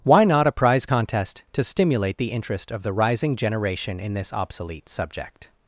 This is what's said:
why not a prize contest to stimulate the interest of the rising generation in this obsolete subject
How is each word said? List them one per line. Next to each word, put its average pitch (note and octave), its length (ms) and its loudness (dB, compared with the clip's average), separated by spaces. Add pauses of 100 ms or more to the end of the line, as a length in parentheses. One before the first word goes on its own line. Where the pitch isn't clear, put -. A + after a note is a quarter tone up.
why D#3+ 200 8
not D3+ 240 4
a C#3 40 4
prize B2+ 360 2
contest A2 580 -2 (100)
to C3+ 120 0
stimulate A#2+ 540 0
the A#2 120 -2
interest A2 400 -6
of G#2 140 -8
the G2+ 80 -2
rising A#2+ 420 0
generation G#2 640 -2
in G2+ 160 -6
this G2 180 -4
obsolete E2+ 560 -8
subject - 640 -10 (160)